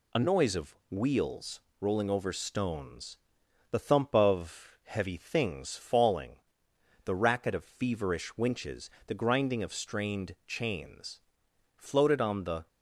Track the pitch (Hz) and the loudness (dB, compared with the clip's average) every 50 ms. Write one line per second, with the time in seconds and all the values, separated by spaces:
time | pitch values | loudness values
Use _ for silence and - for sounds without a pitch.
0 | _ _ _ 117 123 165 196 190 151 110 92 87 76 - - _ _ _ 92 95 | _ _ _ 0 2 4 4 4 2 2 2 -4 -6 -6 -16 _ _ _ -4 0
1 | 117 143 139 110 80 67 62 - - - - - _ _ _ _ 101 101 107 107 | 0 2 2 2 0 0 -4 -8 -10 -12 -14 -14 _ _ _ _ 0 0 2 2
2 | 101 98 101 98 92 95 87 - - - - 107 101 90 80 73 67 62 60 - | 0 0 0 0 -2 -4 -4 -4 -8 -4 -2 -2 -2 -2 -2 -4 -8 -12 -14 -16
3 | - - - _ _ _ _ _ _ _ _ _ _ _ - 113 - - 147 143 | -16 -16 -16 _ _ _ _ _ _ _ _ _ _ _ -4 -4 2 2 2 2
4 | 135 - - 110 104 101 95 90 85 82 - - - - - _ _ - - 107 | 2 4 4 6 6 6 4 2 -2 -10 -14 -18 -20 -20 -20 _ _ -8 -4 -4
5 | 95 95 90 85 - - - 165 135 95 73 67 64 - - - - - - 120 | -4 -4 -6 -8 -10 -4 -2 0 0 0 -4 -8 -10 -12 -12 -12 -6 0 4 4
6 | 120 113 95 80 67 58 - _ _ _ _ _ _ _ _ _ _ _ _ _ | 4 4 4 0 -6 -10 -14 _ _ _ _ _ _ _ _ _ _ _ _ _
7 | _ - 95 90 110 117 120 123 - 120 101 104 - - - _ 127 127 117 107 | _ -4 0 2 2 2 2 2 -2 -4 -4 -4 -6 -10 -6 _ -2 -2 -2 -2
8 | 104 92 87 80 - - - - 117 123 123 - - 73 65 60 - - - - | 0 -2 -2 -2 -4 -10 -4 -2 -2 -2 -2 -2 -6 -10 -10 -12 -14 -18 -20 -20
9 | _ - 113 98 117 117 123 135 139 131 127 113 95 82 - - - - - 104 | _ -10 -6 -2 0 2 2 2 2 0 0 -2 -4 -4 -6 -10 -10 -6 -4 -4
10 | 104 104 104 98 95 90 90 _ _ - - - 117 113 101 80 69 - - - | -2 -2 -2 -4 -6 -8 -10 _ _ -12 -8 -6 -4 -4 -4 -6 -8 -14 -18 -16
11 | - - - - _ _ _ _ _ _ _ _ _ _ _ _ - - - 139 | -16 -16 -16 -16 _ _ _ _ _ _ _ _ _ _ _ _ -14 2 4 4
12 | 147 147 147 131 117 107 104 101 90 87 82 82 80 _ _ _ | 6 6 4 4 2 0 0 -2 -2 -2 -4 -4 -6 _ _ _